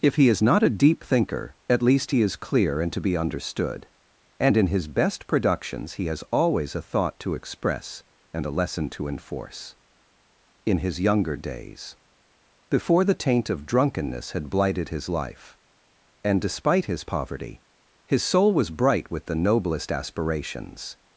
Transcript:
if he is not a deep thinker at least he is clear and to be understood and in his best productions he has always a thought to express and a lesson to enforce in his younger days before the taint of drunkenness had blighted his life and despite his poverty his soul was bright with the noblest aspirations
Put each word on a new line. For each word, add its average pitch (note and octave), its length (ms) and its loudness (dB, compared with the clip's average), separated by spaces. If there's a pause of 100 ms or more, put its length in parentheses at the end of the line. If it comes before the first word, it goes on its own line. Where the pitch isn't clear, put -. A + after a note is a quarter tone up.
if C#3+ 140 4
he C3+ 140 8
is A2 120 4
not D3 220 6
a F#3+ 60 4
deep C3+ 340 4
thinker C2+ 520 -2 (140)
at B2 140 2
least C3+ 280 2
he B2+ 120 2
is G2+ 160 2
clear E2 440 0
and E2+ 120 -2
to - 80 -4
be F2+ 160 0
understood D2+ 720 -4 (500)
and B2+ 180 4
in G2 120 4
his E2+ 180 0
best A#2 400 -2
productions F#2+ 680 -2
he F#2+ 120 -4
has D#2+ 240 -4
always A#2+ 420 0
a D#2+ 80 -4
thought F#2 380 -4
to F2 160 -2
express - 720 -6 (280)
and D#2+ 120 -4
a D2 60 -4
lesson D#2+ 400 -2
to C#2+ 180 -6
enforce - 640 -10 (920)
in F#2+ 140 2
his E2+ 220 -4
younger F#2+ 340 2
days A#1 600 -12 (720)
before E3+ 340 4
the F#3 120 4
taint B2 340 2
of D2 180 -4
drunkenness E2 640 0
had D#2 180 -6
blighted F#2+ 380 0
his D#2 220 -6
life D2+ 500 -6 (680)
and G2+ 160 2
despite D3 460 0
his F2 180 -4
poverty C2 580 -6 (460)
his B2+ 160 2
soul G3+ 300 4
was B2 180 2
bright A2+ 400 0
with D#2+ 160 -4
the E2 100 -2
noblest F2 540 0
aspirations D2+ 1080 -6 (180)